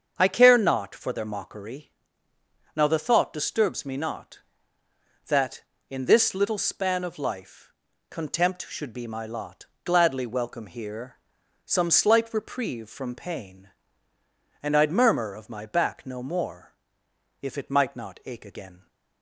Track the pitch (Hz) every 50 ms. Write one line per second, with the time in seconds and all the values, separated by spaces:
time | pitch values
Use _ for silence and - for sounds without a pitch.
0 | _ _ _ - 180 190 - - 247 254 247 233 208 175 135 110 98 - - -
1 | - 131 117 117 107 107 104 101 95 _ - 107 98 107 127 147 147 _ _ _
2 | _ _ _ _ _ _ _ _ _ _ _ _ _ _ _ 156 151 147 156 151
3 | - - 240 196 139 - - 156 - - _ 220 214 175 127 - - 143 135 135
4 | 156 156 110 - - _ - - _ _ _ _ _ _ _ _ _ _ _ _
5 | _ _ _ _ _ - 151 139 135 127 - - _ _ _ _ _ _ 135 131
6 | 131 120 202 233 - - - 190 202 202 220 196 - - - _ 190 185 185 180
7 | 180 175 - - 143 123 101 95 92 - - - - _ _ _ _ _ _ _
8 | _ _ - 165 160 143 - - 170 185 185 - - - - - 156 123 104 123
9 | 120 113 110 113 113 110 117 113 101 87 - _ - _ _ _ _ - 175 175
10 | 170 160 135 131 127 113 107 127 120 120 - 123 110 92 - 120 110 104 107 110
11 | 123 131 _ _ _ _ _ _ _ _ _ _ _ - - 185 175 170 165 -
12 | - 208 220 226 226 - - 214 - - - - 240 185 127 117 110 - - -
13 | 135 123 123 - - 185 170 135 104 92 92 95 95 95 _ _ _ _ _ _
14 | _ _ _ _ _ _ _ _ _ _ _ _ - 147 147 151 151 147 160 214
15 | 254 240 170 127 113 104 98 107 104 - 113 104 107 107 - 170 160 113 - -
16 | - 131 127 127 123 139 170 180 143 92 87 90 - - _ _ _ _ _ _
17 | _ _ _ _ _ _ _ _ - 135 - 147 - _ 139 143 139 131 - 127
18 | 113 98 92 - _ 135 123 110 - 101 _ 107 98 95 90 90 90 _ _ _
19 | _ _ _ _